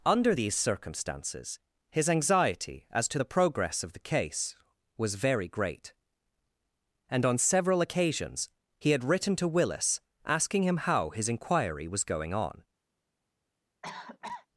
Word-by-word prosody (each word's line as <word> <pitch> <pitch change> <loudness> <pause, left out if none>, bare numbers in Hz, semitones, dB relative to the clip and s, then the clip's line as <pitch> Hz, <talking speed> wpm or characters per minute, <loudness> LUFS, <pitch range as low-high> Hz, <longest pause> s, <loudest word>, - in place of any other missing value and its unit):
Under 235 +2 +5
these 105 - 0
circumstances 65 -3 -3 0.3
his 155 +1 +2
anxiety 160 - +2
as 115 0 +2
to 145 - -2
the 135 - +1
progress 120 - +1
of - - -11
the - - -19
case - - -2 0.4
was 110 -3 -1
very 105 -1 +1
great, - - -5 1.1
and 130 0 0
on 125 -1 +3
several 185 +6 +4
occasions 170 -2 -1 0.3
he 150 - +2
had 145 -4 +3
written 185 +6 +2
to 175 0 0
Willis 170 +1 +2 0.3
asking 195 +5 +2
him 180 -1 +2
how 170 0 +1
his 110 +1 -2
inquiry 80 -9 -1
was 100 +2 0
going 80 +3 -4
on. 110 0 -5
135 Hz, 130 wpm, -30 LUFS, -, 1.1 s, Under